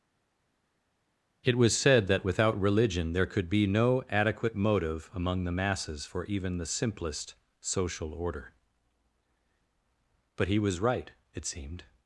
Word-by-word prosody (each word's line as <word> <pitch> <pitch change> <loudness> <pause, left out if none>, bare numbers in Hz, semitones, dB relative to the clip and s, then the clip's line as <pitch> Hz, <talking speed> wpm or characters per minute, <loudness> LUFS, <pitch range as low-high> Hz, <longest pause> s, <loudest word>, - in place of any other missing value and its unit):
It 125 -1 +3
was 115 -3 +6
said 130 -8 +6
that 95 0 +2
without 110 +3 +2
religion 100 -4 +2
there 95 +1 +2
could 95 -3 -3
be 105 +1 +3
no 120 +6 +3
adequate 110 +2 0
motive 85 -6 0
among 90 0 -3
the 85 - -4
masses 90 -5 -3
for 90 +3 -7
even 95 -3 -4
the 85 -2 -6
simplest 95 - -4 0.3
social 85 -4 -3
order. 85 0 -7 1.8
But 100 - 0
he 105 +2 +2
was 100 -4 -1
right, 120 +3 -1 0.2
it - - -11
seemed. 80 +6 -8
95 Hz, 135 wpm, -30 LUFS, 85-110 Hz, 1.8 s, was